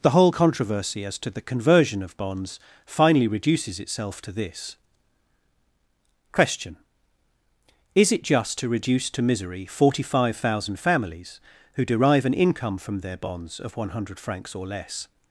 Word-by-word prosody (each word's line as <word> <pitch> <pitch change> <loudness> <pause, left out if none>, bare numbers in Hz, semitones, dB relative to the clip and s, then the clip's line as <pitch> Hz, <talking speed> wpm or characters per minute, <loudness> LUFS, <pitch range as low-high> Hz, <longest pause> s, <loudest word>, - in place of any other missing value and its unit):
The - - +5
whole 180 0 +8
controversy 110 - 0
as 100 - -7
to - - -6
the - - -10
conversion 130 - +4
of 90 -3 -13
bonds 95 -1 -7 0.3
finally 155 -6 +5
reduces 110 - -1
itself 100 0 -7
to - - -11
this: 100 -4 -8 1.6
QUESTION. - - +1 1.2
Is 205 +3 +7
it 220 - 0
just 145 - +1
to 125 - -3
reduce 125 +3 0
to - - -4
misery 95 -7 -2
forty 140 +6 +3
five 125 -5 +1
thousand 105 -3 -3
families 100 - -1 0.3
who 130 - -1
derive 135 +3 +4
an 130 - +2
income 125 - +1
from 100 -1 -7
their 90 -1 -9
bonds 85 -2 -10
of - - -11
one 110 -3 -5
hundred 100 -4 -9
francs 90 +3 -9
or 95 -1 -8
less? 100 -1 -8
110 Hz, 155 wpm, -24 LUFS, 95-140 Hz, 1.6 s, whole